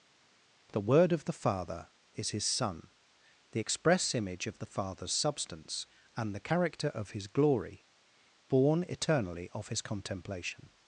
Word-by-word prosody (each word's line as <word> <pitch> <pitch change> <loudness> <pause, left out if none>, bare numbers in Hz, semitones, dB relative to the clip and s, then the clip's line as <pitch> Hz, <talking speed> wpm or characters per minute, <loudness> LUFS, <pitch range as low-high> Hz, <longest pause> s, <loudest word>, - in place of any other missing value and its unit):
The 110 +2 0
Word 175 +5 +8
of 165 - +1
the 170 - -2
Father 95 - -3 0.2
is - - -3
His - - -2
Son, - - 0 0.6
the 115 - -1
express 165 +8 +3
image 95 -7 -3
of - - -9
the - - -9
Father's 95 -3 -5
substance, 85 - -1 0.3
and 105 -3 -3
the 100 - -9
character 160 -2 +1
of 110 -8 -6
His 105 -2 -8
glory, 135 - +2 0.6
born 145 +6 +5
eternally 90 - -1
of 105 0 -8
His 115 -2 -1
contemplation. 95 -3 -7
110 Hz, 145 wpm, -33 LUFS, 95-150 Hz, 0.6 s, Word